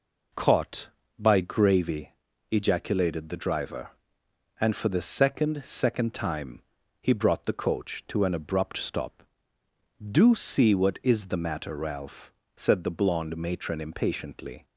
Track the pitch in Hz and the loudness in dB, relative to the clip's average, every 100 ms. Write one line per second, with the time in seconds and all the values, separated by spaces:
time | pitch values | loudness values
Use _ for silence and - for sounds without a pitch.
0 | _ _ _ - - 98 78 - - _ | _ _ _ 0 4 4 2 -10 -14 _
1 | _ - 107 101 90 - 101 95 85 76 | _ 0 4 4 2 2 4 4 2 -6
2 | 76 _ _ _ _ 110 101 90 - 95 | -8 _ _ _ _ 0 2 0 0 0
3 | 87 78 78 85 95 78 69 64 - _ | 0 -2 -8 -6 -2 -2 -4 -8 -12 _
4 | _ _ _ _ _ _ 113 104 110 92 | _ _ _ _ _ _ -2 0 -2 -2
5 | - - 139 - 151 151 - - 123 - | -2 2 2 2 -2 -2 -4 -2 -2 0
6 | 117 - 95 78 69 57 _ _ _ _ | -4 -4 -4 -4 -8 -14 _ _ _ _
7 | - 113 104 85 - - - 69 - - | -2 2 2 2 -2 -2 -2 -2 -6 -14
8 | - 104 95 85 76 95 95 - - - | -6 -2 0 -2 -2 -2 -2 -6 -6 -6
9 | 64 _ _ _ _ _ _ _ _ _ | -6 _ _ _ _ _ _ _ _ _
10 | 107 110 240 226 - - 113 98 95 - | 0 6 6 6 0 4 4 6 2 2
11 | 131 110 95 87 85 76 - 73 78 71 | 0 0 0 -2 -2 -4 -6 -6 -6 -6
12 | 69 - - _ _ - - 98 87 82 | -10 -16 -20 _ _ -4 2 2 0 0
13 | 98 85 80 82 85 87 - 78 78 - | 0 0 -2 -4 -4 -4 -4 -6 -6 -2
14 | 107 80 76 - 69 64 _ | -2 -2 -8 -10 -12 -12 _